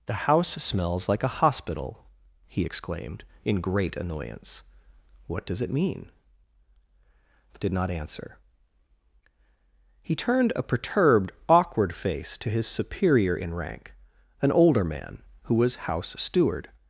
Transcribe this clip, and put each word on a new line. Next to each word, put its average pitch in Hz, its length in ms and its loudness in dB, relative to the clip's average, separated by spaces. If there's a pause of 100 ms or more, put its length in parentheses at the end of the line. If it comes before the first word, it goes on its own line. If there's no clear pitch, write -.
"The 110 200 -6
house 165 360 2
smells 90 460 -2
like 101 160 2
a 131 40 0
hospital," - 760 -2 (420)
he 92 180 -2
exclaimed, - 600 -8 (200)
in 104 160 0
great 95 360 -2
annoyance. 76 640 -8 (640)
"What - 200 -6
does 98 160 -4
it 117 80 -4
mean?" 156 400 -4 (1400)
The - 60 -20
did 95 140 -2
not 92 180 0
answer. - 480 -8 (1600)
He 165 120 -2
turned 247 420 2
a 139 60 -2
perturbed 120 680 2 (160)
awkward 160 460 4
face 73 440 -4
to - 100 -6
his 92 180 -2
superior 110 680 2
in 85 180 -6
rank, 78 380 -10 (480)
an 139 100 4
older 147 340 6
man, 71 380 -8 (220)
who 120 100 0
was 120 320 2
house - 320 -4
steward. 101 520 0 (180)